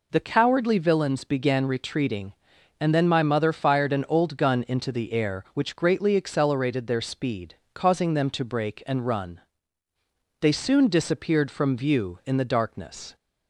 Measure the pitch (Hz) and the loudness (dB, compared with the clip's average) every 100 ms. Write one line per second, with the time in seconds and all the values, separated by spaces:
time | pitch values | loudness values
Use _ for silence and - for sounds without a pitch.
0 | _ 156 - 226 240 262 233 214 160 160 | _ -4 2 4 4 4 2 2 2 2
1 | 143 135 - 139 139 135 135 127 - 160 | 2 -2 -2 0 2 2 0 -4 -4 -2
2 | 135 104 98 - _ _ _ _ 156 160 | -2 -2 -8 -16 _ _ _ _ 2 2
3 | 175 165 151 147 160 156 151 143 143 139 | 4 2 2 2 0 0 2 2 2 -2
4 | 135 160 170 131 139 123 120 127 135 120 | 0 0 0 0 0 0 -2 -4 -2 -6
5 | 110 113 107 95 - - 139 - 175 180 | -4 -2 -2 -6 -8 -6 -6 -2 0 2
6 | 208 196 - - 147 139 127 123 117 117 | 0 0 -2 0 0 2 -2 -4 -4 -4
7 | - - 131 101 87 - _ - 185 180 | -4 -6 -6 -6 -12 -20 _ 0 0 2
8 | 170 151 139 - 120 120 107 - - 131 | 0 0 0 -4 -6 -4 -4 -6 -6 -4
9 | 123 107 90 87 _ _ _ _ _ _ | -2 -4 -6 -14 _ _ _ _ _ _
10 | _ _ _ _ 156 147 - 277 262 165 | _ _ _ _ 0 0 2 4 4 2
11 | - 156 - 156 143 - 139 123 143 139 | 0 -6 0 0 0 -2 -2 0 0 0
12 | 95 87 - 135 123 123 113 - 80 - | -2 -8 -4 -2 0 0 -2 -6 -14 -14
13 | - _ _ _ | -18 _ _ _